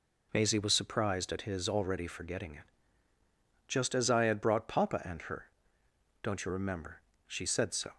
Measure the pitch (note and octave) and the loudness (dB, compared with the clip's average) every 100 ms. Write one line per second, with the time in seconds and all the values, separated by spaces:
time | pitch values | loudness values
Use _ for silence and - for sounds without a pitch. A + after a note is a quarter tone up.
0 | _ _ _ A2 G#2+ G#2+ G2+ - G#2 - | _ _ _ 2 4 2 2 0 2 0
1 | G#2+ F#2 - E2 - F#2+ F#2 G#2 F#2 F2+ | 2 0 -2 -6 -4 -2 0 0 0 -2
2 | F2 - E2+ F2+ F2 D2 - _ _ _ | -4 -8 -8 -6 -8 -12 -20 _ _ _
3 | _ _ _ _ _ _ _ C3+ B2+ C3 | _ _ _ _ _ _ _ -2 0 0
4 | A#2 A#2+ A2+ G#2+ A2+ A2 - - G#3 - | 4 4 4 4 4 2 2 0 2 0
5 | F2+ E2 - C#2+ - _ _ _ _ _ | -4 -8 -8 -10 -10 _ _ _ _ _
6 | _ _ A#2 G2 F#2 F#2+ G2 F2 - - | _ _ -4 -4 -2 -2 -2 -4 -8 -16
7 | _ _ _ - F#2 - - - - | _ _ _ -6 -2 0 0 -2 -6